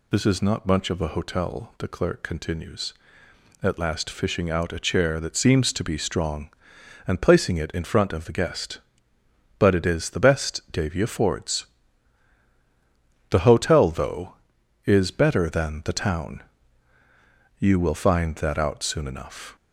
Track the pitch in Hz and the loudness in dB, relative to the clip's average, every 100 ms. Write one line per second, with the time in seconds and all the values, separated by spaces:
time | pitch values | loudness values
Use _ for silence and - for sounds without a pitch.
0 | _ 104 110 92 98 110 95 95 - 90 | _ 0 2 2 0 -2 0 0 0 -4
1 | 80 87 - 92 85 60 - _ - - | -4 -4 -6 -6 -4 -8 -12 _ -12 -4
2 | 87 - - 82 - 82 - - - - | -6 -4 -8 -8 -6 -8 -8 -12 -12 -12
3 | _ _ - _ _ _ 98 85 85 78 | _ _ -20 _ _ _ -4 -2 -4 -4
4 | - - 95 - 85 80 85 87 - 98 | -8 -6 -4 -4 -4 -4 -4 -6 -2 0
5 | 82 80 80 - 123 131 123 - 87 78 | 0 -2 -6 0 4 4 2 -4 -4 -4
6 | - 92 78 76 73 _ _ - - - | -4 -2 -2 -4 -12 _ _ -20 -20 -12
7 | - 92 - 175 - 85 76 87 82 113 | -4 0 6 6 4 -4 -4 -6 0 0
8 | 98 80 80 82 85 - - - _ _ | 0 -4 -6 -4 -4 -6 -12 -14 _ _
9 | _ _ _ _ _ _ 101 90 87 82 | _ _ _ _ _ _ 4 4 0 -2
10 | - 87 127 135 - - _ - 78 90 | -4 4 4 4 -4 -10 _ -6 -4 -2
11 | 110 - 104 57 - - - _ _ _ | -4 0 0 0 -6 -8 -8 _ _ _
12 | _ _ _ _ _ _ _ _ _ _ | _ _ _ _ _ _ _ _ _ _
13 | _ _ _ 95 104 117 - 156 92 80 | _ _ _ 4 6 6 6 6 6 2
14 | 65 - 90 _ _ _ _ _ - 101 | -4 -4 -12 _ _ _ _ _ 2 4
15 | 92 - 151 113 82 82 78 76 - - | 4 2 2 2 0 -2 -4 -4 -6 -2
16 | 110 85 64 73 - _ _ _ _ _ | -2 -2 -6 -14 -18 _ _ _ _ _
17 | _ _ _ _ _ _ 101 95 85 76 | _ _ _ _ _ _ 2 4 2 2
18 | 101 87 82 76 78 73 73 - - - | 2 2 0 -2 -4 -2 -4 -4 -8 -6
19 | 69 65 - - - - _ | -8 -10 -14 -16 -18 -20 _